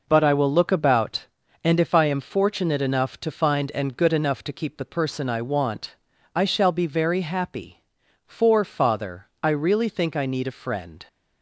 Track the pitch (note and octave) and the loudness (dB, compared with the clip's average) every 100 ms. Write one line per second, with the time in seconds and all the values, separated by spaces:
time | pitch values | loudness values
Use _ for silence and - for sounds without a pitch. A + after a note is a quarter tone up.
0 | _ D#3 D3+ C#3+ C#3+ D3+ F3 F3+ D3+ B2 | _ 4 4 2 2 2 2 2 4 2
1 | G#2+ - - _ _ _ E3 E3 E3 E3+ | 0 -8 -14 _ _ _ 0 2 4 4
2 | D3+ C#3 - G3 G3 - F3 C#3+ C3+ C3+ | 2 0 -2 0 0 0 -2 0 0 0
3 | C3 - D#3+ - D3+ C#3+ C#3+ - C#3 B2+ | -2 -4 -10 -2 0 0 -2 -4 -6 0
4 | E3+ D#3+ D3+ C3+ - - D3 - B2+ - | 0 2 0 -2 -6 -8 -8 -8 -8 -4
5 | D#3 - C3 A#2 A#2+ C#3+ B2+ G#2 - _ | -4 -4 -4 -4 -2 -2 -2 -4 -10 _
6 | _ _ _ E3 G3 - F#3+ E3+ E3+ D#3 | _ _ _ -2 -2 2 2 2 -2 0
7 | D#3+ F3+ D#3+ F#3 F3+ A2+ E2 _ _ _ | 0 -2 -4 -6 -6 -8 -12 _ _ _
8 | _ _ _ - A3+ A3 G3 - B2+ G#2+ | _ _ _ 0 2 4 0 0 0 2
9 | G2+ F2+ - _ D#3 D3 D#3+ G#3+ A3+ - | -4 -10 -18 _ -2 0 0 0 -2 -2
10 | E3 D3+ C3+ C3 B2+ - - G#2 E2+ D#2+ | -2 -2 -2 -2 -4 -8 -6 -6 -6 -18
11 | - _ _ _ | -20 _ _ _